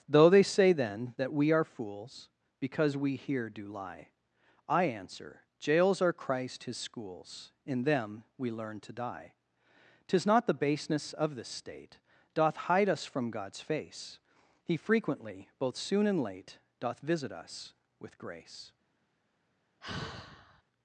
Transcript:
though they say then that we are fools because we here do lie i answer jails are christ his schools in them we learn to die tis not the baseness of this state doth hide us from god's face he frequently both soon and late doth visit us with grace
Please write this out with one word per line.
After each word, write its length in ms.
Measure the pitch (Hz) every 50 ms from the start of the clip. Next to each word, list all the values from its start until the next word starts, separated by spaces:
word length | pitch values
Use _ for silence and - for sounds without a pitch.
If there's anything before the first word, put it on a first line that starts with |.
| _
though 220 | - 139 151 156 175
they 140 | 190 202 190
say 300 | - - - 190 185 180
then 400 | 147 123 107 101 110 123 123 117
that 160 | - 131 131 151
we 180 | 143 147 151
are 120 | 160 160 160
fools 680 | - - - 117 101 101 101 104 127 - - - _ _ _ _ _ _ _
because 360 | 139 131 - - 156 147 139
we 180 | 139 139 139 135
here 340 | 123 - - 139 127 117 110
do 180 | 104 110 101
lie 420 | 98 104 101 95 90 82 78 - _ _ _ _ _ _ _ _ _ _ _ _
i 180 | - 143 170 185
answer 580 | 151 113 104 95 - - - - 73 64 - _ _ _ _
jails 420 | - 147 147 170 180 196 190 -
are 120 | 185 175 160
christ 500 | - - - 135 131 127 123 - - -
his 140 | 131 113
schools 760 | - - - - 123 110 95 90 78 - - - - - - _ _ _
in 180 | 160 131 123 123
them 400 | 151 151 131 110 104 104 107 107 _ _
we 160 | - 131 120
learn 280 | 113 113 113 107 107 104
to 120 | - - 113
die 400 | 120 120 120 95 - 85 - _ _ _ _ _ _ _ _ _ _ _ - _ _ _
tis 180 | - - 180 -
not 220 | 208 214 233 -
the 160 | - 160 131 151
baseness 500 | 143 151 151 - - 160 147 - - -
of 220 | - 156 151 147
this 140 | 117 104 -
state 500 | - - _ - 80 69 73 _ - _ _ _ _ _ _ _ _
doth 220 | 160 156 156 -
hide 340 | - - - 175 190 208 196
us 160 | 165 135 -
from 240 | - _ 135 120 117
god's 320 | 107 110 98 98 - -
face 580 | - - 156 143 90 80 - - - - - _ _ _ _ _ _ _ _ _ _
he 100 | - 170
frequently 760 | 147 - - 220 226 - - 139 - 113 107 95 95 - _ _ _
both 160 | 139 127 -
soon 320 | - - - 196 202 208
and 160 | 208 196 170 123
late 340 | 101 92 92 98 - - _ _ _ _ _
doth 200 | 127 120 117 -
visit 320 | - 139 170 160 135 107
us 440 | 95 82 78 - - - - - _ _ _ _ _ _
with 180 | - - -
grace 540 | _ - 104 85 82 - - - - - - _ _ _ _ _ _ _ _ _ _ _ _ _ _ _ _ _ _ _ _ _ _ - - - - - - - - - - - - - _ _ _ _ _ _ _